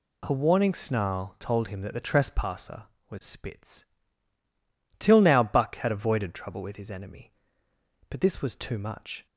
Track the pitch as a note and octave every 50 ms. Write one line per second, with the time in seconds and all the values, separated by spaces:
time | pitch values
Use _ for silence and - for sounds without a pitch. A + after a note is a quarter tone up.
0 | _ _ _ _ - - C#3 C3 C#3+ D#3 F3+ F#3+ G3+ G3 F3+ - - - C3 A2+
1 | G2+ G2 F#2+ F#2 F#2 F#2+ - _ - - A#2+ A#2 A2+ - G#2 G2 F#2+ G#2 - A#2+
2 | - - - D3 C3+ - _ - - G2 F2+ - - - - - - _ _ _
3 | _ _ A2 G2 - - - - - G2+ - _ - - - - - _ _ _
4 | _ _ _ _ _ _ _ _ _ _ _ _ _ _ _ _ _ _ _ _
5 | - G3+ A3 A3 G3+ E3+ C#3 B2+ A#2 G#2 - B2+ A2 - - - - A#2 G#2+ G2+
6 | G#2+ A2+ A2 G#2+ G2+ F2 - - - G2+ F2+ G#2 F#2 G2 G2+ - G2 G#2 G2 F#2
7 | G2 - - A#2+ A#2+ _ _ _ _ _ _ _ _ _ _ _ _ _ _ _
8 | _ _ - B2+ - F#3+ - - - B2 - _ - - A#2+ G#2 G2+ A2 G#2+ -
9 | _ - - - _ _ _